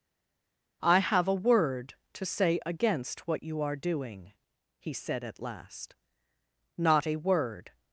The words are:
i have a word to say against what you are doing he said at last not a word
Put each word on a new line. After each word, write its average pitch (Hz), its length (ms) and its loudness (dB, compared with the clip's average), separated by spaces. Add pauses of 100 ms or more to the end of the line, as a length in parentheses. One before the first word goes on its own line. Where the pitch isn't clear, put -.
(840)
i 175 160 6
have 185 280 2
a 196 80 2
word 175 600 2 (180)
to - 120 -8
say 170 400 2
against 170 640 -2
what 160 160 -2
you 156 180 -4
are 147 140 -2
doing 131 580 -4 (460)
he 156 140 -6
said 123 300 -4
at 113 160 -10
last - 560 -10 (840)
not 160 320 2
a 156 100 -2
word 147 560 -2 (200)